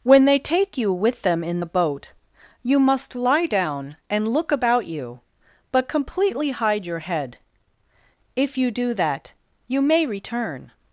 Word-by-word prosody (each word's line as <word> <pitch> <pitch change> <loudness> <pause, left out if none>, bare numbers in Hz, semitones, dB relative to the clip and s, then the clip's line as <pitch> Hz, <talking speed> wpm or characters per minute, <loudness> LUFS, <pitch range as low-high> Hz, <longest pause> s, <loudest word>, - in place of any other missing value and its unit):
When 270 +1 +9
they 280 0 +6
take 355 +5 0
you 215 -6 +1
with 220 +7 0
them 170 -3 +1
in 175 +1 -3
the 175 - -3
boat, 165 -5 -1 0.5
you 275 +3 +3
must 270 -1 +2
lie 265 +7 +2
down, 150 - -2
and 210 +1 0
look 305 +5 0
about 245 -4 +2
you, 125 -7 -8 0.5
but 260 0 +2
completely 305 0 0
hide 210 -6 -1
your 165 -1 -5
head. 155 -7 -5 1.0
If 275 +1 0
you 255 -1 +1
do 245 +1 -2
that, 155 -8 -2 0.3
you 270 +3 0
may 320 +2 +4
return. 230 +2 -6
240 Hz, 160 wpm, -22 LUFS, 175-275 Hz, 1.0 s, When